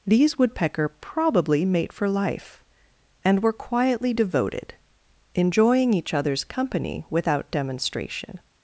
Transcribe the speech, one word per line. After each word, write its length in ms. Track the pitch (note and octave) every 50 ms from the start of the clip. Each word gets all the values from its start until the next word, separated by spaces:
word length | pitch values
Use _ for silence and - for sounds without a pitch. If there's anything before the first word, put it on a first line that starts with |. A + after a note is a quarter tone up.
| _
These 320 | F#3+ G#3+ A#3 C#4+ D4+ -
woodpecker 520 | - B3+ A#3 - - F3+ D3+ - - D3+ D3+
probably 760 | _ _ - - - D#4+ D#4+ E4 A#3+ F#3 D#3 D#3 D3 D3 F3+
mate 280 | F#3+ F#3 E3+ E3 - -
for 160 | - G#3 G3
life, 540 | G3 G3 G3+ C3+ - - - - - - _ _ _ _ _ _ _ _ _ _ _ _ _
and 200 | F#3 G3 G3 G#3
were 100 | A3+ A3
quietly 600 | - - - A#3+ A#3+ B3+ C4 B3+ A3+ B3 B3+
devoted, 640 | A#3 A3+ A3 F#3 E3+ C3+ G#2 - - - - - - _ _ _ _ _ _ _ _ _ _ _ _
enjoying 600 | - F3+ F3+ E3+ A3 A3 A#3 B3 C4 B3+ B3 A3
each 200 | E3+ - - -
other's 300 | C#3+ C#3 D3 C#3 C3+ -
company 600 | _ - C4 C4 B3+ - E3 - D2+ - D#3+ D#3+ -
without 420 | D#3+ E3 - E3+ D3 C#3+ - _
demonstration. 880 | - D3+ C#3 C3+ C3 B2 - - - - - - - - - - - F3 _ _ _ _